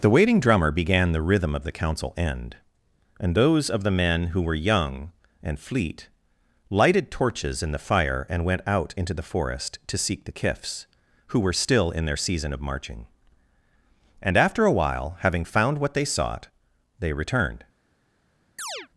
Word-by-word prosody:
The 105 - +6
waiting 210 - +7
drummer 105 - +5
began 90 +2 +3
the 80 -1 0
rhythm 90 -2 +2
of 70 0 -5
the 85 - -6
council 80 0 -4
end, 65 -8 -4 0.6
and 85 -1 -1
those 155 -1 +5
of 115 -3 -2
the 105 - +1
men 85 -2 +2
who 90 +2 -1
were 80 -2 -1
young 75 -5 0 0.3
and 75 -2 -6
fleet 75 - -5 0.6
lighted - - +4
torches 70 -3 -2
in 80 - -4
the 70 - -7
fire 65 0 +1
and 85 -1 -3
went 90 +1 0
out 100 -5 -1
into 95 0 -3
the - - -9
forest 65 0 -4
to - - -4
seek - - -2
the - - -10
kifs, - - -4 0.4
who - - 0
were - - +1
still 85 - +3
in 80 -1 -3
their 75 -2 -2
season 80 -4 -2
of 70 +1 -8
marching. 70 -3 -8 1.2
And - - +2
after - - +5
a - - +6
while, 70 +6 -1
having 90 -2 0
found 110 - +2
what 145 0 -2
they 140 0 0
sought, 145 0 -2 0.5
they 80 -3 -2
returned. 75 +2 -2
85 Hz, 170 wpm, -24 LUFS, 75-100 Hz, 1.2 s, waiting